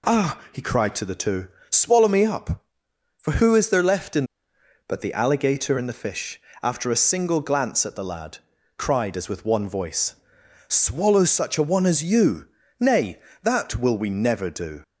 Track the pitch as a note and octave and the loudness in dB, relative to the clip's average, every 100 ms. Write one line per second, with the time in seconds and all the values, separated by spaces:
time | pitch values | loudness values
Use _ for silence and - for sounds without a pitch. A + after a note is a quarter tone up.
0 | - A3+ F3 - - - - B2+ G#2+ - | 2 2 2 -4 -12 -10 -2 0 0 -2
1 | F#2+ F#2 - F#2+ F#2 _ _ - - A#3 | -8 -4 -2 -4 -6 _ _ -2 4 6
2 | A3 G3 G#3+ F3 - - _ _ _ _ | 6 4 2 0 -6 -8 _ _ _ _
3 | _ _ - D3 A3+ A3 - F3+ F3+ F#3+ | _ _ -2 2 4 4 4 2 2 0
4 | - D3+ C3+ _ _ _ _ _ - F#2+ | -2 -4 -4 _ _ _ _ _ -8 -6
5 | G#2 - B2 C#3+ C3+ C#3 - C3 B2 - | -4 -2 0 2 0 -2 -2 -2 -2 -8
6 | G#2 - - - _ - A#2+ A#2+ B2 A#2 | -8 -8 -12 -14 _ -6 -4 -2 -2 0
7 | - F#3 F3+ E3 C#3+ C#3+ A#2+ - - - | 0 0 0 -2 0 -2 0 -4 -4 -6
8 | F#2+ E2+ D#2+ - _ _ _ - - C3+ | -8 -8 -12 -16 _ _ _ -8 -2 0
9 | G#2 F2+ - F#2+ A2 A2 G2+ G2 E2+ - | 0 -6 -6 -6 0 0 0 -4 -4 -4
10 | - - _ _ _ _ _ - - C3 | -6 -8 _ _ _ _ _ -2 -2 2
11 | G3+ G3+ F3+ - D#3 - D3+ F#3+ F#3 D3 | 4 4 2 0 -2 -2 0 2 2 0
12 | D#3+ A3+ F3+ E2 - _ _ _ B3+ A3+ | 0 4 4 2 -8 _ _ _ 2 2
13 | G#2+ - - _ A3+ B3 - - B2 G#2+ | 0 -8 -20 _ -2 -2 -2 0 0 0
14 | G#2 G2 A#2 A2 F#2 D#2+ E2 D2+ - _ | -2 0 0 0 -4 -6 -10 -10 -18 _